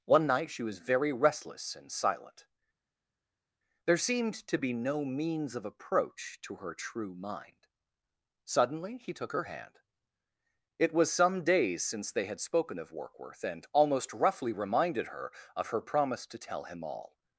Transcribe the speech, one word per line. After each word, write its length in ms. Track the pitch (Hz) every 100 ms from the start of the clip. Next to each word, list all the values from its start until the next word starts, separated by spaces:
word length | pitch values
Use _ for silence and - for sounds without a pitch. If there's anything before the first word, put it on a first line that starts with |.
One 200 | - 147
night 240 | 151 131 120
she 140 | -
was 160 | 113 92
very 340 | - 127 147
restless 640 | 120 147 - - - -
and 160 | - 71
silent. 560 | - 107 71 60 - _ _ _ _ _ _ _ _ _ _ _ _ _ _ -
There 120 | 170
seemed 360 | - 247 226 - -
to 100 | 156
be 160 | 131
no 300 | 120 127 147
means 520 | 143 131 165 160 143 120
of 80 |
approach 760 | 101 _ - 156 - - - -
to 140 | - 98
her 180 | 90
true 400 | 80 - 117 101
mind. 540 | 90 98 98 - _ _ _ _ _ _ _ _ _
Suddenly 540 | - 143 123 160 185 247
he 160 | -
took 180 | 170 117
her 120 | 147
hand 360 | 165 73 - _ _ _ _ _ _ _ _ _ _ -
it 160 | 165
was 180 | 165 160
some 320 | - 180 190
days 400 | 156 180 110 85
since 260 | - 110 101
they 140 | 117
had 160 | 98 101
spoken 380 | - 170 160 90
of 120 | 80
Warkworth 540 | 78 65 - 65 -
and 220 | 98 85 -
almost 400 | 143 151 135 -
roughly 400 | 110 170 - 120
reminded 540 | 101 98 117 175 123 90
her 220 | 69 65 - -
of 140 | 92 90
her 140 | 110
promise 440 | - 147 139 117 -
to 120 | -
tell 260 | - 85
him 180 | 73 87
all. 360 | 78 55 - _ _